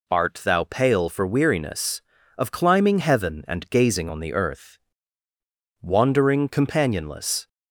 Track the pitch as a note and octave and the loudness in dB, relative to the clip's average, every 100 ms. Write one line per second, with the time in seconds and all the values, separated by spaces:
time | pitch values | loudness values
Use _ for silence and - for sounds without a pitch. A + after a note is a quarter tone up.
0 | _ F2 F2 - G2+ F2 D#2+ - C3 G#2 | _ 0 0 -2 0 0 0 0 2 2
1 | E2+ - F#2 A#2+ D#3 F#2 D2 - - - | 0 -2 -2 0 0 0 -4 -8 -8 -8
2 | _ _ _ - A#2 - F3 F#3+ G3+ G3+ | _ _ _ -6 -6 0 2 4 4 2
3 | D#3+ C3 F2 D2+ - F2 - A#2+ B2 F#2 | 2 2 0 -6 -8 -8 0 2 2 2
4 | E2 D#2+ D#2+ F#2 E2+ C2+ - _ _ _ | -4 -6 -4 -2 -4 -6 -18 _ _ _
5 | _ _ _ _ _ _ _ _ E2+ F#2+ | _ _ _ _ _ _ _ _ 0 2
6 | C3 C#3 C#3 C#3 C#3+ - C#3+ D#3+ C3+ F#2+ | 4 4 2 2 0 0 0 0 0 0
7 | D2+ B1 - - - _ _ | -6 -10 -6 -6 -8 _ _